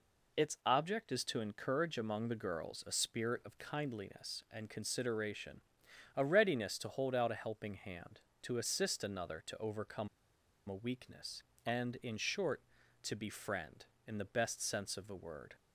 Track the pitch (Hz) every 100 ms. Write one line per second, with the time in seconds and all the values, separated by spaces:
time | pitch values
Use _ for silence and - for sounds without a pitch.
0 | _ _ _ - 151 - 117 131 165 220
1 | - 127 - 123 107 - - 135 170 127
2 | 110 107 117 117 107 80 - - - -
3 | - 120 113 123 104 - - 147 147 110
4 | 98 - - - - 110 107 - 107 -
5 | 123 110 107 101 - - _ _ - -
6 | - - 139 190 202 135 95 - 110 -
7 | 135 127 117 107 113 107 107 98 - 87
8 | - - _ _ - 120 - - 196 -
9 | 104 95 87 80 - - 110 107 101 -
10 | 104 _ _ _ _ _ 101 98 120 127
11 | - 90 - - - - - 120 123 120
12 | 123 107 - - 175 120 - - - _
13 | - 107 107 - - 95 76 - - _
14 | - 107 95 120 113 - - 107 95 -
15 | 92 92 82 76 - - _